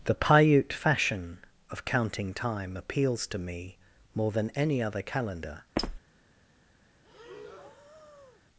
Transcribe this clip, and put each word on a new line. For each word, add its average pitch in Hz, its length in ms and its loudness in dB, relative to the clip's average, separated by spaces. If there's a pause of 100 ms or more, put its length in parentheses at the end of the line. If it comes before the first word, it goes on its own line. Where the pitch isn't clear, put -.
The 180 100 2
Paiute 151 580 6
fashion 92 680 0 (300)
of - 140 -10
counting 107 500 -2
time 98 440 -4
appeals 131 500 -2
to - 100 -6
me 90 400 -8 (380)
more 110 160 0
than 110 240 0
any 139 280 0
other 104 180 -2
calendar. 87 640 -6 (3000)